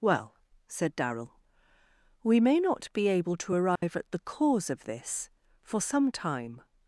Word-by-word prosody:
"Well," - - +2 0.3
said 160 -3 -3
Darrell, 120 0 -4 0.8
"we 230 0 +6
may 260 +7 +6
not 355 -2 0
be 205 -1 +2
able 175 -2 +1
to 180 +1 -2
arrive 180 -1 +1
at - - -6
the 180 - -5
cause 265 - +1
of 135 - -6
this 115 +2 -5 0.3
for 215 - -3
some 275 +5 +3
time. 125 - -5
180 Hz, 155 wpm, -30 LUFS, 145-230 Hz, 0.8 s, we